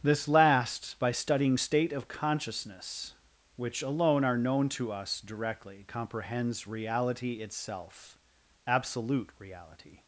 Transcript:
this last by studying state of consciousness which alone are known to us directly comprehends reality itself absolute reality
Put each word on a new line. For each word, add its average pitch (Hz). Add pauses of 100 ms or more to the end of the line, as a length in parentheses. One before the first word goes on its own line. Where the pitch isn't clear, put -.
this 143
last 147
by 123
studying 135
state 156
of 139
consciousness - (420)
which 120
alone 147
are 123
known 131
to 120
us 98
directly 104
comprehends 117
reality 117
itself - (480)
absolute 123
reality 87 (100)